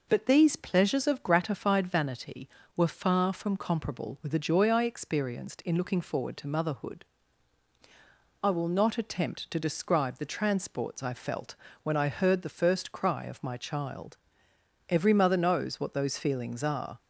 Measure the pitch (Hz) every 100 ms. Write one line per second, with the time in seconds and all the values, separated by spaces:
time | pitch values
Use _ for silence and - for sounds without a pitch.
0 | _ 208 - 277 311 - - 180 202 269
1 | 294 262 - 170 175 202 202 196 185 170
2 | 143 123 - - 131 - - - 170 -
3 | 190 180 185 185 208 196 - 160 - 131
4 | - 135 143 156 151 170 214 226 240 -
5 | - 151 131 123 135 - - 165 180 180
6 | - 139 123 - 143 156 160 127 - -
7 | - _ _ _ _ _ _ _ - -
8 | - _ _ _ 202 175 170 185 220 220
9 | 220 - 135 - - 165 156 - - 170
10 | 131 127 147 - 208 196 - - 117 -
11 | 127 123 - - - - - - - 151
12 | 143 - 185 185 160 - 175 185 - -
13 | 190 127 123 123 135 123 - 147 139 -
14 | - - _ _ _ _ _ _ - 175
15 | 202 208 185 185 175 170 131 - 143 143
16 | 139 - 147 131 117 117 147 139 - -